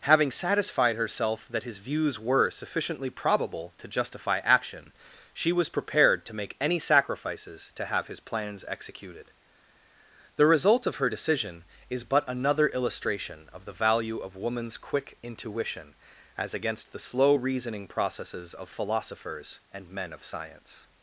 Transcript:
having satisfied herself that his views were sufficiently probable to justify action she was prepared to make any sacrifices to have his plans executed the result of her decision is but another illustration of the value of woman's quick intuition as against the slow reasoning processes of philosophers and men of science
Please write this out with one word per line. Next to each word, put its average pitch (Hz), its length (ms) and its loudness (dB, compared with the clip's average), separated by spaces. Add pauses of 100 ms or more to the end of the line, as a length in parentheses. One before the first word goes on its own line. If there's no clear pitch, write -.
having 147 260 6
satisfied 175 640 2
herself 113 540 -2
that 110 160 -4
his 107 140 -8
views 135 420 -2
were 113 300 4
sufficiently 135 580 -4
probable 107 720 0
to - 100 -12
justify 104 500 -2
action - 540 2 (400)
she - 180 0
was 175 180 2
prepared 127 560 4
to - 80 -12
make 104 280 -6
any 160 180 0
sacrifices 92 960 0
to 104 100 -4
have 98 220 -2
his 95 140 -12
plans 104 480 -6
executed 90 640 -12 (1040)
the 147 100 8
result 175 400 6
of 151 100 -2
her 127 120 2
decision 107 580 -2 (240)
is 123 160 -4
but 143 240 2
another 139 400 2
illustration 104 840 -4
of 92 100 -14
the 101 80 -10
value 110 460 2
of 95 180 -8
woman's 117 400 -4
quick - 460 -4
intuition 110 720 -6 (420)
as 101 180 -4
against 110 380 -4
the 98 80 -10
slow 135 340 4
reasoning 123 540 0
processes 92 640 -4
of - 160 -12
philosophers 101 920 -6 (100)
and 95 220 -12
men 92 200 -6
of 76 120 -14
science - 640 -10 (140)